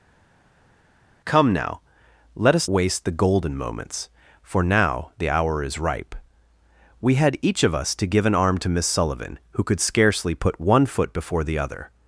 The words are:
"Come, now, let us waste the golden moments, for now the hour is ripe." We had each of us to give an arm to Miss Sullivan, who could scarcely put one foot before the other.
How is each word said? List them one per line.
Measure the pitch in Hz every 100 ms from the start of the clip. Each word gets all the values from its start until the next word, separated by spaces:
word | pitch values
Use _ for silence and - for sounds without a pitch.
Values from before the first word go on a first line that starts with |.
| _ _ _ _ _ _ _ _ _ _ _ _ -
"Come, | 151 139
now, | 87 - - _ _ _ _ _ -
let | 113 165
us | -
waste | 95 92 -
the | -
golden | 82 95 95 80 67
moments, | 62 55 - - - _ _ _
for | - 95
now | 90 104 87 62 - -
the | 78
hour | 78 82 78
is | 69 78
ripe." | 80 60 50 - - _ _ _ _ _ _ _
We | 127
had | 131 151 -
each | 190 208
of | 110
us | 73 - -
to | 95
give | 104
an | 107
arm | 92 92 92
to | 95
Miss | 87 -
Sullivan, | - 82 62 50 - _
who | -
could | 95 98
scarcely | - - 107 - 90
put | 82 - -
one | 82 123 139
foot | - 85
before | 90 - 85
the | 78 76
other. | 71 - - _